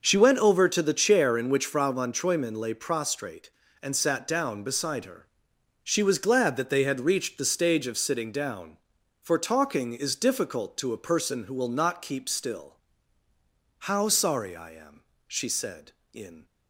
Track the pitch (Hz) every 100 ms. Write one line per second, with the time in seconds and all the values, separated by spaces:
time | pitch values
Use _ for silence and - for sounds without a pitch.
0 | - 196 240 262 214 185 180 175 156 151
1 | - 202 135 117 123 139 - 151 139 127
2 | 123 117 180 170 120 110 113 113 - 160
3 | 147 - 98 82 - _ _ _ 139 135
4 | 151 131 - 165 147 104 104 131 170 131
5 | 95 85 _ _ _ _ _ _ - -
6 | 196 180 196 254 196 127 127 139 135 135
7 | 135 190 - - 135 - 170 160 127 110
8 | - 123 110 135 143 101 80 - _ _
9 | _ _ - 160 - 247 277 143 120 120
10 | 143 - 247 262 175 127 98 - 131 113
11 | - 170 - 127 101 131 123 127 165 175
12 | - 135 - - 127 95 71 _ _ _
13 | _ _ _ _ _ _ _ _ - 101
14 | 214 - 190 139 98 85 82 80 76 73
15 | _ _ _ - 120 - 107 82 - _
16 | _ - 95 82 - _